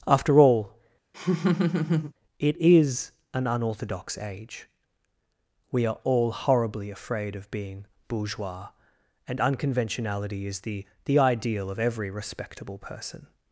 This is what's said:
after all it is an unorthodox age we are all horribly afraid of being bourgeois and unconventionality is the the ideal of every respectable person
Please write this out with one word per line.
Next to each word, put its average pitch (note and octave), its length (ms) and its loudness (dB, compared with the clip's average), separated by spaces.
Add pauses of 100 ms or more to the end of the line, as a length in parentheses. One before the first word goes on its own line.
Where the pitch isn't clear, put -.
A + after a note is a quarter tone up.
after C#3+ 320 6
all A#2+ 380 6 (1600)
it D3 200 0
is D#3 540 6 (220)
an C3 140 -2
unorthodox A2 720 -4
age G#2 480 -12 (1040)
we A#2+ 140 0
are A2 180 -4
all A#2+ 280 2
horribly A2 600 0
afraid G#2 440 -6
of F#2+ 140 -12
being G2 380 -8 (200)
bourgeois G2+ 640 -6 (580)
and B2+ 140 -4
unconventionality A2 1040 -2
is G2 140 -8
the G2+ 260 -8 (200)
the C#3+ 120 4
ideal A2+ 540 2
of G2+ 80 -6
every A2+ 320 -2
respectable G#2 680 -12
person - 480 -14 (260)